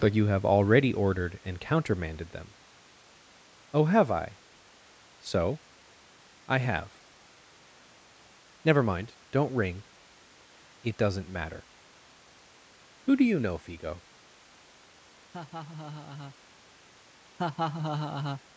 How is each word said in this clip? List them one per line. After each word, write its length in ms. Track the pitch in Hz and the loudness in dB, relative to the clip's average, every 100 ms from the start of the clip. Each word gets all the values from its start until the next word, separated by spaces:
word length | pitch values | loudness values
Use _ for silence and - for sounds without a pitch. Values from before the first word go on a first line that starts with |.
'But 140 | 107 | 4
you 100 | 107 | 4
have 180 | 104 98 | 2 2
already 480 | 101 101 101 120 139 | 4 4 6 6 4
ordered 440 | - 98 92 90 - | 2 0 0 -4 -6
and 140 | 95 92 | -10 -10
countermanded 720 | - 160 156 92 80 80 82 | -2 -2 0 -2 -2 -8 -12
them.' 240 | - 80 - - - - - - - - - - - - | -12 -16 -20 -20 -20 -20 -20 -20 -20 -20 -20 -20 -20 -2
'Oh, 140 | 147 | 2
have 240 | 156 220 143 | 4 4 4
I? 300 | 85 80 - - - - - - - - - | 0 -4 -12 -20 -20 -20 -20 -20 -20 -20 -20
so 420 | - 95 85 151 - - - - - - - - - | -4 0 0 -2 -12 -20 -20 -20 -20 -20 -20 -20 -2
I 100 | 131 | 0
have! 460 | 127 82 82 - - - - - - - - - - - - - - - - - | 0 -2 -6 -20 -20 -20 -20 -20 -20 -20 -20 -20 -20 -20 -20 -20 -20 -20 -20 0
Never 160 | 160 143 | 4 4
mind, 340 | 113 90 110 - - | 4 0 -4 -14 -2
don't 240 | 135 143 | 0 0
ring. 300 | 131 95 90 - - - - - - - - - - | 0 0 -2 -12 -20 -20 -20 -20 -20 -20 -20 -20 -8
It 160 | 120 - | -6 0
doesn't 320 | 104 95 85 | 0 0 -6
matter. 380 | 92 80 80 - - - - - - - - - - - - - - | -8 -8 -10 -18 -20 -20 -20 -20 -20 -20 -20 -20 -20 -20 -20 -20 -8
Who 140 | - | 0
do 80 | 269 | 4
you 160 | 247 185 | 4 4
know, 200 | 107 82 | 0 -4
figo?' 420 | - 82 82 82 - - - - - - - - - - - - - 180 156 165 151 160 151 151 147 143 139 135 - - - - - - - - - - 170 143 160 160 156 151 151 139 143 139 - | -8 -10 -8 -10 -14 -20 -20 -20 -20 -20 -20 -20 -20 -20 -20 -20 -20 -16 -14 -14 -14 -14 -14 -14 -14 -14 -16 -18 -20 -20 -20 -20 -20 -20 -20 -20 -20 -6 -4 -2 -4 -2 -4 -4 -4 -4 -6 -8 -12